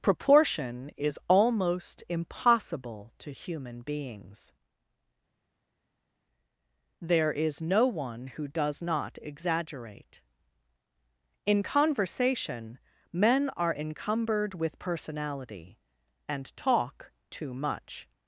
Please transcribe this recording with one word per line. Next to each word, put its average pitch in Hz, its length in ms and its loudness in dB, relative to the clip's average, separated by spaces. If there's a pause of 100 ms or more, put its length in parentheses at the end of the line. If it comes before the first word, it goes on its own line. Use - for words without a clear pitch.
Proportion 147 960 4
is 147 300 -2
almost 190 800 2
impossible 143 1080 0
to - 100 -10
human 131 520 -8
beings. 120 680 -8 (2500)
There 160 300 4
is 156 280 0
no 185 260 4
one 131 420 -4
who 143 200 -6
does 151 340 -2
not 156 400 -2
exaggerate. 147 1000 -6 (1200)
In 208 160 4
conversation, 220 1160 0 (340)
men 247 460 4
are 170 180 2
encumbered 208 800 -2
with 160 240 -2
personality, 143 1000 -6 (480)
and 143 300 -6
talk - 560 0 (180)
too 135 240 -6
much. - 540 -6 (200)